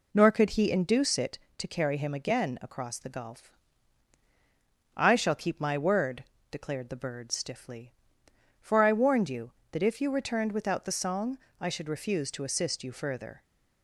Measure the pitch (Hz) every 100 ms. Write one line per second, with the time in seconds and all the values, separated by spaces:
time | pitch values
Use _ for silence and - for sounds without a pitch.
0 | _ 208 214 - 214 - 208 185 175 240
1 | 277 - 127 - _ - - - 151 147
2 | 147 143 - 247 170 120 - - 123 -
3 | 135 131 113 127 - _ _ _ _ _
4 | _ _ _ _ _ _ _ _ _ -
5 | 170 240 175 147 175 - 147 143 160 202
6 | 131 127 - _ _ 151 - 135 123 127
7 | 131 120 117 - - 123 - 120 123 _
8 | _ _ _ _ _ _ - 220 214 214
9 | 262 262 160 123 117 _ _ 160 202 -
10 | 285 269 - 226 220 208 208 185 - -
11 | 190 190 226 262 _ _ 180 - 151 151
12 | - 190 139 - 135 - 175 - 127 120
13 | 147 123 113 113 _ _ _ _